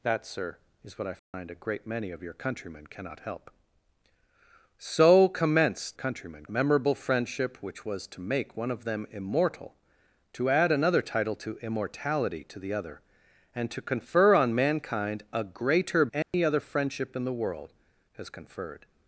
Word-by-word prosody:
That, 115 -3 0
sir, - - -7 0.3
is - - -17
what - - -5
I - - -5
find 90 -2 -13
a - - -12
great 105 +4 -6
many 110 -3 -5
of 85 0 -12
your 85 -1 -9
countrymen 85 -13 -8
cannot - - -13
help." - - -11 1.3
So 180 +4 +8
commenced 160 -3 +2
countrymen 85 - -8
memorable 140 +4 +3
friendship 125 0 -2
which 95 -2 -11
was 100 -3 -6
to - - -15
make 125 +7 -3
one 120 +3 -3
of 120 -1 -6
them 110 -2 -4
immortal, 100 -2 -2 0.6
to 125 +2 -2
add 160 +4 +5
another 160 +4 +4
title 110 -2 -2
to 110 - -9
immortality 110 - -3
to - - -15
the 95 +1 -7
other, 105 -5 -6 0.5
and 120 -1 -4
to - - -7
confer 175 - +5
on 120 -10 +4
mankind 115 -7 0
a 115 -1 -1
greater 150 - +2
any 170 +4 0
other 150 -1 +3
friendship 140 -2 -3
in 125 - -3
the 130 0 -2
world 115 -2 -6 0.4
has - - -13
conferred. - - -12
120 Hz, 160 wpm, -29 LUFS, 105-145 Hz, 1.3 s, So